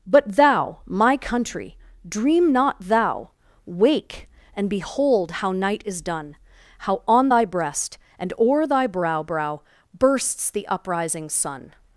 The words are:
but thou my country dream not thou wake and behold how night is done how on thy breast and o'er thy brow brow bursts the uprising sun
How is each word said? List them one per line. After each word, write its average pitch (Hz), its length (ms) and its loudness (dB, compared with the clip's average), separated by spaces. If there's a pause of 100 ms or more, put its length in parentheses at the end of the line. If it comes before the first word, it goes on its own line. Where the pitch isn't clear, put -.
but 208 280 4
thou 262 500 4
my 233 320 2
country 226 580 -6 (320)
dream 302 440 2
not 262 280 2
thou 185 500 0 (360)
wake 220 640 0 (280)
and 202 140 -2
behold 196 640 0
how 190 200 -4
night 196 340 -2
is 180 160 -8
done 156 340 -8 (480)
how 196 220 -2
on 254 240 4
thy 233 180 4
breast 165 520 -6 (220)
and 185 180 -6
o'er 285 300 2
thy 269 180 2
brow 170 380 -2
brow 151 380 -4 (360)
bursts - 540 0
the - 160 -6
uprising 165 600 -4
sun - 440 -6 (220)